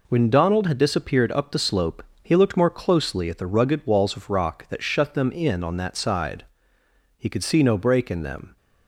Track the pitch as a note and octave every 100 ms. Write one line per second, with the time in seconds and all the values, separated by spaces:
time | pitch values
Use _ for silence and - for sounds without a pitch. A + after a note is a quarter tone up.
0 | _ B2 A#2 C3+ F3+ G#3+ F#3+ C3 D3 -
1 | - C3+ A#2 - C#3 - - G2 E2 -
2 | - _ - E3+ G3 F#3 E3+ - - E3+
3 | - F#2+ E2+ E2 F#2 G#2+ C3 D3+ - G2+
4 | G2+ - - G2 E2 - - - - -
5 | C#3+ D3+ B2+ F3 D#3+ F2+ E2+ F2+ F#2 -
6 | - F#2 D2+ G1+ - _ _ _ _ _
7 | _ _ A2 G2+ - E3 C3 G#2 A#2 B2+
8 | - F2 C#2+ C2+ - _ _ _